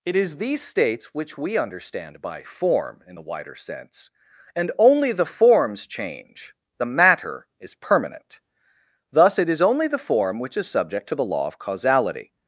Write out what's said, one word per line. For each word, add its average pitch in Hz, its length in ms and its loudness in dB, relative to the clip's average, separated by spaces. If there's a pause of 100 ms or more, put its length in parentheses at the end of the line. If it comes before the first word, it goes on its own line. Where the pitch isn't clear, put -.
It 180 120 -4
is 180 220 0
these 254 260 -4
states 120 500 -2
which 151 240 -8
we 185 220 -4
understand 87 600 -8
by 80 200 -8
form, 87 640 -2
in 90 100 -18
the - 60 -16
wider 78 340 -10
sense; - 560 -14 (440)
and 175 240 -2
only 277 320 6
the 175 140 0
forms 156 640 4
change, - 680 -12 (220)
the 123 80 -2
matter 127 640 2 (120)
is - 160 -18
permanent. - 640 -2 (720)
Thus 175 260 6
it 175 120 2
is 160 120 0
only 277 280 2
the 285 80 -2
form 104 420 -2
which 127 160 -8
is 202 140 -4
subject 95 400 -4
to 156 60 -2
the 135 100 -2
law 76 220 -2
of 78 120 -10
causality. 98 720 0 (160)